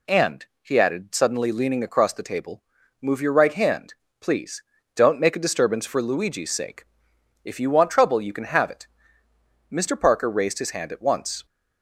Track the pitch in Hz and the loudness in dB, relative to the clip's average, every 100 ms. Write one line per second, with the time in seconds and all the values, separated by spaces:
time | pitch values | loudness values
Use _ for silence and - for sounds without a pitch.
0 | - 190 104 67 - _ _ 131 92 87 | 0 2 2 -2 -20 _ _ 4 4 0
1 | 101 - 127 120 120 113 131 127 113 - | -8 0 0 2 -2 -2 -2 -2 -2 2
2 | 107 - - 92 82 90 _ _ _ _ | 2 0 -8 -8 -8 -18 _ _ _ _
3 | 135 131 143 143 151 160 196 95 - - | -4 -2 2 4 4 2 -2 -2 -8 -20
4 | _ _ - 120 - - _ _ _ - | _ _ -2 -2 -4 -16 _ _ _ 4
5 | 120 151 160 165 160 - 120 127 - 135 | 4 4 0 0 -4 0 0 0 -4 -4
6 | 117 135 208 95 78 - - - _ _ | -2 -4 -4 -6 -8 -8 -8 -12 _ _
7 | _ _ _ _ 117 110 131 151 170 - | _ _ _ _ -14 -6 0 2 4 4
8 | 247 120 101 - 147 156 113 - - _ | 4 2 -2 -8 0 0 0 -6 -20 _
9 | _ _ _ _ _ _ _ 147 180 285 | _ _ _ _ _ _ _ -6 -4 2
10 | 143 117 123 104 98 - 123 95 80 - | 4 4 0 0 -2 -2 -8 -8 -10 -4
11 | 123 101 - - - _ _ _ | -2 -2 -4 -10 -14 _ _ _